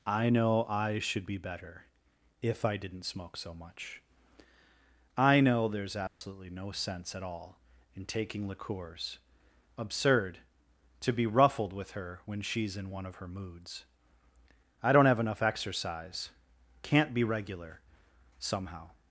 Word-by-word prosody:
I 110 +3 +2
know 115 -1 +4
I 105 0 -1
should 110 -3 -2
be 100 - -4
better 90 0 -11 0.6
if 115 0 -1
I 105 -2 +1
didn't 95 -2 -10
smoke 90 -3 -8
so 85 - -8
much. 85 0 -13 1.1
I 140 +2 +8
know 120 -4 +5
there's 100 -2 -5
absolutely 95 -1 -9
no 95 +3 -9
sense 95 -3 -5
at 95 - -9
all 90 -1 -11 0.4
in 95 0 -12
taking 105 -1 -4
liqueurs. 95 -3 -8 0.6
Absurd 115 -4 +2 0.6
to 130 - +1
be 120 -1 +1
ruffled 115 -4 +5
with 100 -1 -9
her 90 -3 -9
when 105 -1 -7
she's 105 -1 -2
in 95 -2 -8
one 95 0 -9
of 95 -1 -12
her 90 - -12
moods. 90 -6 -12 1.0
I 120 - +4
don't 140 0 +10
have 125 -3 +7
enough 110 -2 -1
exercise. 85 -6 -2 0.5
Can't 150 -3 +4
be 120 0 +3
regular, 100 -7 -5 0.6
somehow. 90 -6 -5
100 Hz, 140 wpm, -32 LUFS, 90-115 Hz, 1.1 s, don't